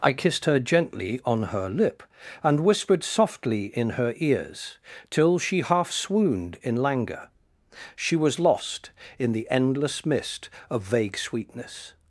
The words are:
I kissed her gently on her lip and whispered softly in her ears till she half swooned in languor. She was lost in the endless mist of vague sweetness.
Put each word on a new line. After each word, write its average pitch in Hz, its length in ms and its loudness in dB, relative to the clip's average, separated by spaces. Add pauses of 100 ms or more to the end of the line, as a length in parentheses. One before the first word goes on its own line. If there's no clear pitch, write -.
I 139 120 4
kissed - 320 0
her 147 140 4
gently 120 640 0
on 113 180 2
her 95 260 -2
lip 165 340 0 (400)
and 147 180 4
whispered 196 420 2
softly 110 640 0
in 113 260 -2
her 120 260 0
ears 127 600 -2 (320)
till 165 280 4
she 180 240 0
half 175 300 0
swooned 117 720 0
in 117 120 0
languor. 131 540 -2 (680)
She - 200 -2
was 151 240 2
lost - 520 0 (280)
in 120 120 0
the 110 180 -2
endless 131 560 0
mist - 440 -2 (200)
of 113 140 -4
vague 104 340 -2
sweetness. - 760 -8 (160)